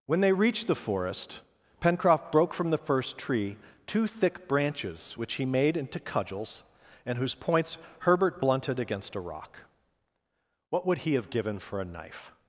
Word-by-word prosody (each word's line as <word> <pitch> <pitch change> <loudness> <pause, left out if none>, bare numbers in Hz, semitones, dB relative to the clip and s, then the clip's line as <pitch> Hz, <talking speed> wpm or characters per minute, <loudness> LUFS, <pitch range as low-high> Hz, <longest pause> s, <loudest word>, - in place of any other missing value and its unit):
When 160 +6 +2
they 195 -1 +7
reached 220 +3 +3
the 175 - +3
forest, 95 -7 -4 0.4
Pencroff 170 -1 +4
broke 155 +3 +5
from 175 -2 -1
the 155 - +3
first 140 -4 -1
tree 105 -6 -2 0.3
two 220 +2 +1
thick 185 -4 -1
branches 140 - -1
which 115 -1 -4
he 135 - -2
made 130 +5 +3
into 145 -6 -4
cudgels, - - -5 0.4
and 125 0 -3
whose 130 0 -1
points 165 -1 +1 0.2
Herbert 180 0 +4
blunted 130 0 +1
against 105 -5 -5
a - - -3
rock. 90 -2 -12 1.1
What 180 - -1
would 180 -1 +2
he 160 -3 0
have 130 - -1
given 110 -3 -2
for 100 +1 -7
a 95 - -5
knife? 85 -2 -14
145 Hz, 170 wpm, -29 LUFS, 115-175 Hz, 1.1 s, they